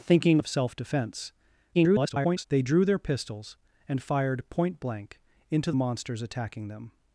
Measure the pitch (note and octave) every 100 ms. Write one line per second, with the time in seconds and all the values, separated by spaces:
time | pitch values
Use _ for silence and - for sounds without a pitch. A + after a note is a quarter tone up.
0 | - F3 E3+ D#3 - D3+ B2 - A#2+ D3
1 | A2+ - - _ _ _ _ F3 E3 G#3
2 | C4+ C#3+ C#3 F3+ - C#3 B2+ E3 F#3+ G3
3 | - C3+ - G#2+ G#2+ - _ _ - C3+
4 | - C#3+ C3+ B2+ - - F3 E3+ C3 G#2+
5 | G2+ - _ _ _ D#3 E3+ C3+ B2+ A#2+
6 | - A2+ A#2 B2+ A2+ - G#2 G#2+ A2+ _
7 | _